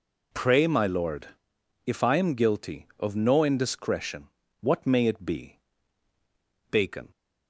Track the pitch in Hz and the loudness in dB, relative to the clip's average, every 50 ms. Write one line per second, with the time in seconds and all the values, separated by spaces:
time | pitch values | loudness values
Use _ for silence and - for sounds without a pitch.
0 | _ _ _ _ _ _ _ - - 127 123 139 160 165 156 117 107 95 90 90 | _ _ _ _ _ _ _ -2 2 4 4 4 4 4 2 2 2 2 0 -2
1 | 85 82 76 71 - - - _ _ _ _ _ _ _ _ _ _ - 120 - | -2 -2 -4 -8 -12 -18 -20 _ _ _ _ _ _ _ _ _ _ -6 -2 0
2 | - 120 135 170 190 175 139 117 117 110 104 104 - - 78 64 - _ _ - | 2 2 2 2 0 -2 0 2 2 2 2 -2 -6 -12 -12 -12 -14 _ _ -6
3 | - 104 101 107 107 120 135 156 156 143 139 123 131 - - _ - - 101 85 | -6 -4 -2 0 2 2 4 4 2 2 0 0 -2 -4 -6 _ -4 -4 -4 -4
4 | - - - 73 73 _ _ _ _ _ _ _ - 123 170 - _ 131 127 123 | -4 -10 -12 -14 -16 _ _ _ _ _ _ _ -2 -2 -2 0 _ 0 2 2
5 | 120 113 107 - 90 85 85 67 62 - _ _ _ _ _ _ _ _ _ _ | 2 0 0 -2 -6 -6 -6 -6 -8 -16 _ _ _ _ _ _ _ _ _ _
6 | _ _ _ _ _ _ _ _ _ _ _ _ _ _ - 110 98 85 - - | _ _ _ _ _ _ _ _ _ _ _ _ _ _ 0 0 0 0 -6 -14
7 | 60 - _ _ _ _ _ _ _ | -16 -16 _ _ _ _ _ _ _